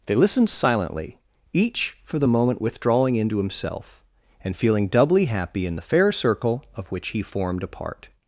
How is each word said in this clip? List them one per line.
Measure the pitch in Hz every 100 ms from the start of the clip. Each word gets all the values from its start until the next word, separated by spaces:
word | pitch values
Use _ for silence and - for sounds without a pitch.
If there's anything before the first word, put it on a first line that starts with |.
They | -
listened | 107 202 262 226
silently, | - 139 113 87 80 80 - _ _ _
each | 170 233 - - -
for | - 160
the | 135
moment | 117 123 113
withdrawing | 110 - 120 120 131 117
into | 110 104
himself, | 98 - 87 90 - - _ _ _ _
and | 95 90
feeling | 113 107 98
doubly | 120 147 185 165
happy | 107 87 98 90
in |
the | 82
fair | - 165 202
circle | - 123 104 117 120 -
of | - 95
which | 90 -
he | 110
formed | 95 101 92 90
a | 92
part. | - - - - _